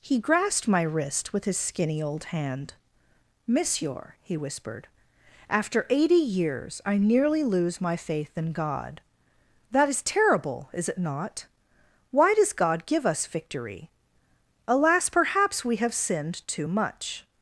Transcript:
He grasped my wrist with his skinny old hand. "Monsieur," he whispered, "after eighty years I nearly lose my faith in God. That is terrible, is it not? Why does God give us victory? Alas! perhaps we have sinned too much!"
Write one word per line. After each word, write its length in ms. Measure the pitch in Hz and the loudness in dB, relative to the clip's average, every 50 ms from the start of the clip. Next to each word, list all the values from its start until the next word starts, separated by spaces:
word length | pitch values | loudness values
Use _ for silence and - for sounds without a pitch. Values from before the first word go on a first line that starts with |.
He 180 | _ - 277 240 | _ 0 0 0
grasped 480 | - - 320 349 381 415 - - - | 2 2 2 2 2 0 -2 -2 2
my 140 | 226 202 175 | 2 2 2
wrist 500 | 165 156 156 160 147 143 - - - - | 2 0 0 -2 -2 -2 -4 -6 -6 -4
with 140 | - 202 - | -6 -4 -2
his 120 | 208 180 | -2 -4
skinny 440 | - - - - - 214 185 156 151 | -2 -4 -4 -2 -2 -2 -2 -2 -2
old 240 | 156 147 147 151 - | -4 -4 -6 -6 -8
hand. 480 | - - 160 147 135 131 135 143 151 - _ _ _ _ _ _ _ _ _ _ _ _ _ _ | -6 -4 -4 -4 -4 -4 -6 -8 -12 -14 _ _ _ _ _ _ _ _ _ _ _ _ _ _
"Monsieur," 680 | - 233 294 359 - - - 175 147 127 - - - - _ | 0 0 0 0 0 -2 -2 -4 -4 -6 -8 -12 -16 -20 _
he 140 | _ - 180 | _ -6 -6
whispered, 540 | 156 147 127 - - _ 110 110 - - _ _ _ _ _ _ _ _ - - - - | -4 -4 -6 -8 -8 _ -10 -10 -10 -14 _ _ _ _ _ _ _ _ -20 -20 -20 -6
"after 380 | - - 214 208 - - 233 - - | -2 0 0 0 0 0 -2 2 2
eighty 240 | 247 285 311 302 349 | 2 2 4 6 4
years 680 | 349 311 240 190 185 170 156 135 120 - - - - _ | 4 4 2 0 0 0 0 -2 -4 -8 -10 -14 -8 _
I 120 | 202 202 | 0 2
nearly 460 | 202 202 214 233 254 277 302 311 311 302 | 2 4 4 4 4 4 2 2 2 0
lose 380 | 240 190 180 175 175 170 - | 2 2 2 2 0 -2 -4
my 140 | 185 175 170 | -4 -4 -4
faith 400 | 170 - - 160 151 151 - _ | -4 -4 -4 -4 -4 -4 -6 _
in 180 | 170 160 165 151 | -6 -4 -4 -4
God. 480 | 170 160 151 139 123 120 123 147 - _ _ _ _ _ _ _ _ _ _ _ _ _ _ | -4 -4 -4 -4 -6 -8 -10 -14 -16 _ _ _ _ _ _ _ _ _ _ _ _ _ _
That 200 | - 269 294 285 | 2 2 4 4
is 120 | 277 - | 0 -4
terrible, 680 | - - - 403 440 415 269 185 - 151 123 123 143 - | -4 -2 2 4 4 6 4 4 2 -4 -6 -6 -10 -10
is 160 | - 175 160 | -8 -6 -4
it 100 | - - | -4 -4
not? 480 | - 180 156 139 139 175 - _ - - _ _ _ _ _ _ _ _ _ _ _ _ _ | -2 -2 -2 -2 -4 -6 -6 _ -14 -16 _ _ _ _ _ _ _ _ _ _ _ _ _
Why 220 | - 269 320 381 427 | 4 4 6 6 8
does 200 | 427 403 - - | 6 4 4 2
God 320 | - 180 165 160 165 - | 0 0 0 0 -2 0
give 200 | - 302 320 262 | 0 0 2 2
us 200 | 190 156 - - | 2 0 0 -4
victory? 640 | - - 160 - _ - 135 120 107 98 87 160 - _ _ _ _ _ _ _ _ _ _ _ _ _ _ _ | -6 -6 -8 -8 _ -8 -8 -8 -8 -10 -12 -16 -18 _ _ _ _ _ _ _ _ _ _ _ _ _ _ _
Alas! 440 | - 240 277 294 320 339 359 - - | 0 2 4 4 4 4 4 0 2
perhaps 540 | - 349 330 - - 392 403 403 - - - | 2 2 2 2 2 2 2 2 0 -4 -2
we 120 | 240 240 | -2 0
have 180 | 190 233 240 233 | 0 0 -2 -2
sinned 520 | - - - 196 156 147 160 170 - _ | -4 -2 -2 -2 -2 -2 -6 -8 -8 _
too 200 | - - - 147 | -8 -6 -6 -4
much!" 600 | 156 180 214 202 - - _ - - - - - _ _ _ | -2 -2 -2 -2 -2 -6 _ -12 -12 -12 -12 -16 _ _ _